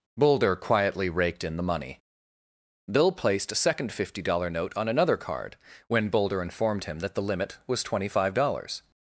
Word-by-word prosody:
Boulder 145 -10 +5
quietly 100 -1 +1
raked 85 0 0
in 80 -1 -4
the 85 - -3
money. 85 -4 -4 0.9
Bill 185 - +5
placed 100 - 0
a - - -7
second - - +2
fifty - - -5
dollar 85 +1 0
note 85 0 -4
on 110 - -1
another 110 - +4
card, - - -8 0.3
when 115 -2 +2
Boulder 100 -2 +1
informed 100 +2 -2
him 75 -1 -8
that 100 +3 -5
the - - -1
limit 100 -1 -3
was 125 -3 0
twenty 100 - -2
five 95 -1 +1
dollars. - - -1
100 Hz, 180 wpm, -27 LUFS, 90-105 Hz, 0.9 s, Boulder